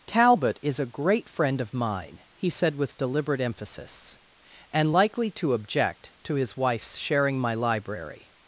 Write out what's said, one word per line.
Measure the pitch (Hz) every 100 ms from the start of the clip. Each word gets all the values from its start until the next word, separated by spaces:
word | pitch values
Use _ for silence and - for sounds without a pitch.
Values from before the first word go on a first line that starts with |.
| -
"Talbot | 220 240 240 127 -
is | 147 135
a |
great | 127 131 160 226 -
friend | - 143 131
of | 117
mine," | 127 117 95 80 87 -
he | - 185
said | - 165
with | 143 139 -
deliberate | 131 143 147 135
emphasis, | 123 - - - 123 - - - _ _ - - -
"and | 151 156
likely | 165 214 - 226
to | - 143
object | 117 104 151 107 - - -
to | -
his | 143 127 -
wife's | 127 117 - -
sharing | - 143 139 135
my | 120
library." | 113 120 110 101 104 78 - - -